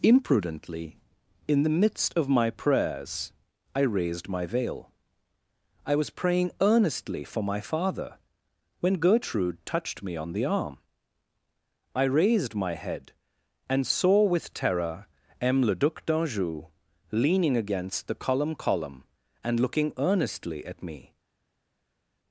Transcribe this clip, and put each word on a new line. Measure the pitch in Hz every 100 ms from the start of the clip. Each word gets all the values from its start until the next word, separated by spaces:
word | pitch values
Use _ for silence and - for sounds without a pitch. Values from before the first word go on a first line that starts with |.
Imprudently, | 214 254 - 117 87 80 - 82 82 - _ _ _ _ -
in | 143
the | 156
midst | 156 214 - - 175
of | 135
my | 131 117
prayers, | - 147 131 85 69 71 - - _ _ _ _
I | 135
raised | 139 98 87 85 -
my | 92 87
veil. | 117 113 69 - _ _ _ _ _ _ _ _ _
I | -
was | 147 147
praying | - 180 180 180 -
earnestly | 202 233 190 - - 82
for | 71 113
my | 101 104
father, | - 156 185 117 69 - _ _ _ _ _ _
when | 180
Gertrude | 185 170 226 - 107 90 85
touched | - 170 - -
me | 98 82
on | 82
the | 92
arm. | 135 196 87 67 _ _ _ _ _ _ _ _ _ _ _
I | 123
raised | 135 143 196 233 127
my | 107 92
head, | 82 98 78 - _ _ _ _ _ -
and | 135
saw | 131 - 185 202
with | 208 175 -
terror | - 117 90 85 85 101 _ _ _
M. | 127 135
le | 120
Duc | 90 151 - -
d'Anjou | 160 160 107 87 80 80 _ _ _ _
leaning | 113 139 185 165 123
against | 101 98 92 - -
the | 110
column | - 131 151 156
column, | - 92 73 67 - _ _ _
and | 117 117
looking | 123 151 151 -
earnestly | 151 196 131 - 87 78 80
at | -
me. | 87 73 - _ _ _ _ _ _ _ _ _ _ _ _